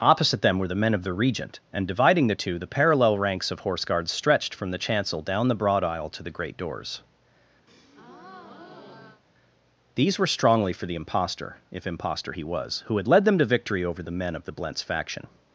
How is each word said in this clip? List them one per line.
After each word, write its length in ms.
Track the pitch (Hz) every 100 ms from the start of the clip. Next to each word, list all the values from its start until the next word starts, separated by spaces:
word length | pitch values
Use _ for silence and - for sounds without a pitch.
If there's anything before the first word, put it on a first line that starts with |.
Opposite 400 | 120 160 160 113
them 160 | 110 95
were 100 | 92
the 80 |
men 200 | 95 110
of 80 | 104
the 100 | 92
Regent, 460 | 90 127 110 69 - _
and 160 | 92 95
dividing 380 | 92 139 180
the 80 | 120
two 260 | 98 - 87
the 80 | 85
parallel 520 | 139 160 147 117 101
ranks 320 | 101 92 -
of 100 | 92
Horse 240 | 101 90
Guards 260 | - 85 85
stretched 440 | - 147 143 -
from 160 | - 95
the 80 | 90
chancel 420 | - 107 98 80
down 280 | 78 98 127
the 60 |
broad 300 | 107 104 98
aisle 240 | 87 82 78
to 120 | -
the 80 | 82
great 260 | 78 82 -
doors. 460 | 87 58 - - _ _ _ _ _ _ _ - _ 285 359 359 359 370 349 - 349 349 392 403 220 214 _ _ _ _ _ _ _
These 240 | - 165 190
were 80 | 190
strongly 480 | - 123 113 98
for 120 | 85 87
the 80 |
impostor, 680 | 85 - 101 87 - - - _
if 160 | 90 92
impostor 460 | 85 87 78 78
he 100 | 82
was, 400 | 76 87 - - -
who 100 | 107
had 100 | 95
led 180 | 180
them 140 | 208 190
to 60 |
victory 400 | 120 120 - 95
over 180 | 87 87
the 80 | 85
men 240 | 90 90
of 100 | 78
the 80 | -
Blentz 300 | 78 82 71
faction. 460 | - 82 76 - - _ _